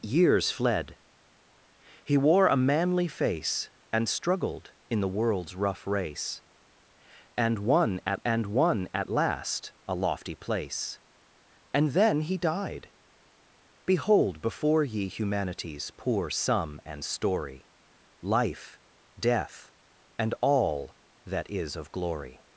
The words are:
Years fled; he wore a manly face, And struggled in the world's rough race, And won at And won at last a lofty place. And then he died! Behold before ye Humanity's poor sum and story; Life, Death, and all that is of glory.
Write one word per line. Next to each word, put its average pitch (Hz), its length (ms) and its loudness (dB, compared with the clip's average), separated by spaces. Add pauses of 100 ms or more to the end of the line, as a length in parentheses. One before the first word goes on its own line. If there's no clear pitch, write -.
Years 123 460 4
fled; 95 480 0 (1040)
he 143 140 2
wore 165 300 6
a 135 100 4
manly 170 500 2
face, - 640 -2 (240)
And 113 160 0
struggled 143 640 -4 (160)
in 110 120 0
the 95 140 0
world's 98 400 0
rough 98 300 -2
race, 95 560 -4 (960)
And 117 220 0
won 113 480 2
at 98 180 -2
And 113 220 0
won 113 480 0
at 98 160 -2
last 110 640 -2 (120)
a 95 80 -2
lofty 87 400 -2
place. - 680 -6 (720)
And 143 160 4
then 156 320 4
he 175 160 -2
died! 160 540 -4 (920)
Behold 156 560 4
before 151 440 2
ye 107 260 -2
Humanity's 98 800 -2
poor 101 400 -2
sum 82 560 -2
and 76 180 -10
story; 78 680 -4 (520)
Life, 101 580 -2 (400)
Death, - 540 -2 (440)
and 110 220 0
all 90 560 2 (300)
that 87 240 -4
is 85 260 -4
of 78 160 -10
glory. 80 540 -6 (100)